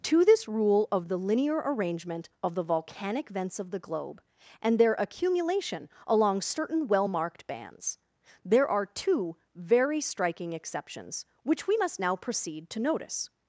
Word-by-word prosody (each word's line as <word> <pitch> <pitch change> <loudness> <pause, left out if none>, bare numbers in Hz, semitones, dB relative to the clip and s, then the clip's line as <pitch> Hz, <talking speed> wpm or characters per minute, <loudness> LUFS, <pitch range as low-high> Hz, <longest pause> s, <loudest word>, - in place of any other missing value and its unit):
To 330 +3 +6
this 445 +2 +7
rule 215 -1 +3
of 185 -4 0
the 185 - 0
linear 255 - +1
arrangement 170 -9 -3
of 180 -2 -2
the 185 - -1
volcanic 195 - -3
vents 190 -1 -5
of 195 -3 -7
the 195 - -5
globe, 160 -3 -7 0.4
and 225 +1 +3
their 230 -1 +7
accumulation 355 - -1 0.2
along 210 -3 +4
certain 315 +5 -1
well 200 -2 +4
marked 170 -3 -3
bands, - - -6 0.5
there 240 +9 +5
are 205 0 +1
two 190 - -1 0.2
very 245 - +3
striking 175 - -2
exceptions, 160 - -8 0.2
which 315 +4 0
we 425 +3 +3
must 370 - -1
now 180 0 +1
proceed 170 -7 -5
to 220 - -6
notice. 300 +6 -2
205 Hz, 155 wpm, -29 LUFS, 180-285 Hz, 0.5 s, this